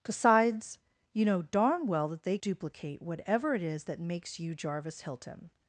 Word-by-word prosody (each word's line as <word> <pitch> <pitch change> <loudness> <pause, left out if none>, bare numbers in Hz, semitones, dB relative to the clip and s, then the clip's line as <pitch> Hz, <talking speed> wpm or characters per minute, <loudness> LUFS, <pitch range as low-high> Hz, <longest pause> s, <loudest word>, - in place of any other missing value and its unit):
Besides, 225 0 +4 0.3
you 220 -1 +3
know 195 -4 +3
darn 245 - +2
well 155 -6 +1
that 160 0 -9
they 190 +2 0
duplicate 155 -6 -6
whatever 205 - 0
it 225 - -1
is 155 -2 -4
that - - -7
makes 175 0 -6
you 165 0 -5
Jarvis 155 +1 -6
Hilton." 160 - -12
175 Hz, 170 wpm, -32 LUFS, 160-220 Hz, 0.3 s, Besides